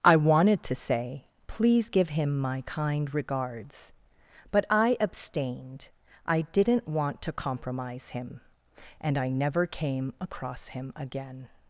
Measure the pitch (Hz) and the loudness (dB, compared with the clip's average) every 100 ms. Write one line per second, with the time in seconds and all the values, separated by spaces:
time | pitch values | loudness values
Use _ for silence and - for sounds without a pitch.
0 | 175 165 151 156 190 214 - 127 - 120 | 8 6 6 6 6 4 0 -6 0 -2
1 | 123 139 _ _ - - 233 233 214 190 | -2 -10 _ _ -16 0 4 4 4 2
2 | 165 151 143 143 131 131 - - 151 147 | 2 2 0 0 0 -4 -6 -4 0 0
3 | 143 147 143 135 127 117 107 - - - | -2 -4 -2 -4 -4 -6 -12 -14 -16 -18
4 | _ _ _ - - 208 - 214 226 254 | _ _ _ -20 0 0 4 4 4 2
5 | 214 - - 156 131 127 131 131 - _ | 0 -2 -6 -4 -4 -6 -12 -14 -16 _
6 | _ - - 160 156 196 196 240 - 156 | _ -14 -2 0 2 2 4 2 2 0
7 | 143 - - - 147 127 - 127 127 127 | 0 -2 -6 -4 -4 -4 -4 -6 -6 -10
8 | - 123 123 - _ _ _ - - - | -8 -8 -8 -14 _ _ _ -20 -20 -4
9 | 151 139 131 131 147 156 175 - 151 131 | 0 0 0 2 2 2 -2 -2 -2 -2
10 | 131 - 180 - 127 127 - 127 135 - | -4 -6 -10 -8 -8 -8 -10 -10 -10 -8
11 | 135 135 135 131 127 _ | -8 -8 -10 -14 -16 _